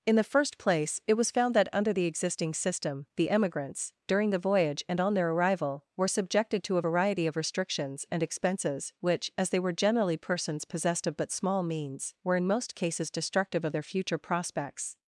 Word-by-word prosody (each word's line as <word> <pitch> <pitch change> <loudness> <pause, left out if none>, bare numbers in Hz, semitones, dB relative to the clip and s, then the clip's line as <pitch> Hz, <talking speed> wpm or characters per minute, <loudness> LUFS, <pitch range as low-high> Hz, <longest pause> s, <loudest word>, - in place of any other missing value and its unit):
In 220 0 +5
the 220 - +6
first 280 +6 +2
place, 160 -6 +1
it 220 - +5
was 235 +1 +3
found 245 -1 +2
that 200 -3 +6
under 205 +2 +2
the 185 -3 +1
existing 165 -1 -2
system, 155 -6 -2
the 165 -2 +2
emigrants, 170 -10 0
during 205 +2 +3
the 190 -1 -1
voyage 175 -7 +3
and 180 0 -1
on 195 +3 +3
their 180 -4 +2
arrival, 165 -5 +1
were 190 0 +1
subjected 210 +1 +1
to 180 0 +1
a - - +1
variety 175 +1 +2
of 160 - -1
restrictions 155 -4 -2
and 170 - -1
expenses 180 -3 -2
which, 175 -2 0
as 185 -2 +1
they 190 - +2
were 185 0 0
generally 205 -1 +2
persons 160 -3 -3
possessed 170 0 -1
of 160 - -3
but - - -3
small 190 -1 0
means, 150 -5 -5
were 180 0 +2
in 180 0 +1
most 215 +6 0
cases 165 -3 -2
destructive 170 +1 -1
of 155 - -2
their 150 -1 -4
future 190 -4 -2
prospects. 170 -5 -4
180 Hz, 200 wpm, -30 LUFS, 160-195 Hz, -, the